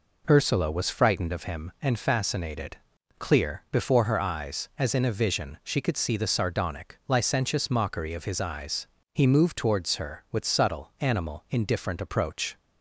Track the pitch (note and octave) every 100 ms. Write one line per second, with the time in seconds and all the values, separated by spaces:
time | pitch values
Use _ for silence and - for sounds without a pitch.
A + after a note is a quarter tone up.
0 | _ _ - D3 - G#2 D#2 D#2+ - -
1 | A#2 F#2+ E2 E2 - E2 E2 _ C#3+ A#2
2 | - A#2 G2 G2 D#2+ D2+ C#2+ - _ _
3 | _ _ - C#3+ D2+ - _ A#2 - B2+
4 | A2 G#2 F#2 D#2+ C#2+ - - - C3+ C3+
5 | B2 G2+ A2 - C#2+ C#2+ - D3 - -
6 | - G#2+ G2+ - F#2 F2 F2 C#2+ - -
7 | - B2+ - C3+ C3 C#3+ - A#2+ G2+ -
8 | D#2+ E2 - F2+ F2+ D2 C#2+ - - _
9 | _ - C3 C#3 E3+ - A#2 G#2 F2 -
10 | D2+ - _ A2 - - A2 D#2+ - _
11 | C#3 G#2+ D#2+ D2+ _ B2 G#2 A2+ - F2
12 | F#2+ - E2+ - - - _ _